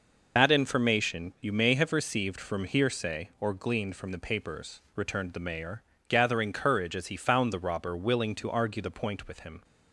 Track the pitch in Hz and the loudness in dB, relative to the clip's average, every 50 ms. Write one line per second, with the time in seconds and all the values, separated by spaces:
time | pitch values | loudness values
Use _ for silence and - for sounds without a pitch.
0 | _ _ _ _ _ _ _ 123 131 139 151 139 135 - - 127 120 117 110 107 | _ _ _ _ _ _ _ 6 6 8 6 4 4 2 2 2 4 4 4 4
1 | - - - 82 85 92 - _ - 107 101 107 113 120 131 131 160 156 160 156 | 2 -2 -4 -6 -8 -10 -10 _ -6 -2 2 4 4 4 6 4 2 0 0 -2
2 | - - - 110 98 95 92 - - - 104 98 95 90 - 139 139 131 - - | -2 -2 -2 -2 -2 -2 -4 -8 -6 -4 -4 -4 -2 0 2 2 2 2 0 -2
3 | - 85 80 76 85 - - _ 104 104 98 92 - 120 120 113 101 95 90 - | -4 -4 -4 -4 -8 -10 -8 _ -4 -4 -4 -2 -2 -2 -2 -2 -2 -4 -8 -8
4 | - 95 92 85 - - 113 104 - - 78 71 - - - - _ _ _ - | -8 -8 -8 -8 -4 -4 -4 -4 -2 -6 -10 -10 -12 -14 -16 -18 _ _ _ -4
5 | 98 - - 101 95 90 87 92 87 87 82 80 82 82 101 117 _ _ _ _ | -4 -2 -2 -4 -4 -4 -6 -6 -6 -6 -6 -6 -8 -8 -10 -12 _ _ _ _
6 | _ _ 120 117 123 120 120 113 110 104 92 - - 143 131 104 90 85 - 95 | _ _ 4 4 6 6 4 0 0 -2 -4 0 0 2 2 2 0 -2 -4 -6
7 | - - 101 90 - - 123 131 127 117 98 90 87 87 85 82 - 90 87 87 | -6 -6 -10 -2 2 4 4 4 4 2 0 -2 -2 -2 -2 -2 -2 -4 -4 -2
8 | 92 113 123 120 113 107 104 - - 110 - 117 117 110 104 110 95 113 - - | 0 2 2 2 2 -2 -2 -4 -4 -2 0 0 0 0 -2 -4 -6 -6 -6 -4
9 | - 107 101 - - - - - - 82 78 - - _ _ _ _ _ | -4 -4 -4 -6 -8 -12 -14 -14 -14 -16 -16 -16 -20 _ _ _ _ _